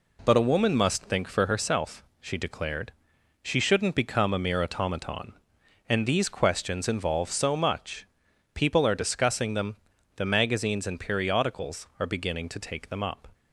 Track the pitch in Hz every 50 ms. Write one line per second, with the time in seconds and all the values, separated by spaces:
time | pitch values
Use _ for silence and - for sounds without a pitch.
0 | _ _ _ - - - 117 117 117 120 147 185 220 214 165 117 101 92 - -
1 | - - 95 92 92 - - - 98 92 110 - - - 165 98 80 - - -
2 | - _ _ _ - - - - - - - - 82 78 76 76 - - _ _
3 | _ _ _ _ _ _ _ _ _ - - 131 - - 196 196 208 190 - -
4 | 120 - - 120 104 98 98 92 90 90 90 90 87 82 - - 95 92 90 82
5 | - - 78 - - - - _ _ _ _ _ _ _ _ _ _ - 117 113
6 | 110 117 147 185 202 - - - - 95 87 - - - 90 90 90 - 110 107
7 | 92 82 78 82 87 - - - - 139 143 156 165 147 90 - _ - - -
8 | - _ _ _ _ _ _ _ _ _ _ - 147 147 - 165 147 113 101 -
9 | 113 - - - 127 123 - - 123 107 107 104 101 104 107 _ _ _ _ _
10 | _ _ _ - 98 95 101 104 117 117 120 107 113 107 104 101 95 98 90 82
11 | - - 104 98 95 92 92 113 131 127 - - 95 76 80 - - _ _ _
12 | 104 87 107 90 87 92 82 82 82 82 - - - - 82 80 - - - 101
13 | 101 92 - _ - - - _ _ _